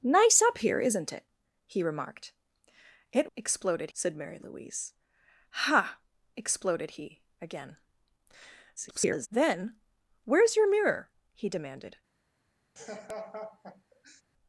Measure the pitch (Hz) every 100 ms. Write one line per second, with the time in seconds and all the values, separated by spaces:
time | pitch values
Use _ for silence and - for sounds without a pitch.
0 | 247 349 453 - 466 480 226 - 254 208
1 | 151 - _ _ _ _ _ 202 165 151
2 | - - - _ _ _ _ _ - _
3 | _ 247 302 - - - 190 165 160 -
4 | 180 151 147 - - - - - - _
5 | _ _ _ _ _ - - 285 185 -
6 | _ _ _ - 220 - 190 165 156 -
7 | 151 156 _ _ 165 160 139 147 _ _
8 | _ _ _ - - - _ - - -
9 | 196 156 - 226 311 180 214 - _ _
10 | _ _ - 294 453 440 415 415 392 -
11 | - _ _ _ 202 175 143 135 - -
12 | _ _ _ _ _ _ _ - - 202
13 | - 220 208 214 214 - 185 - _ _
14 | - - _ _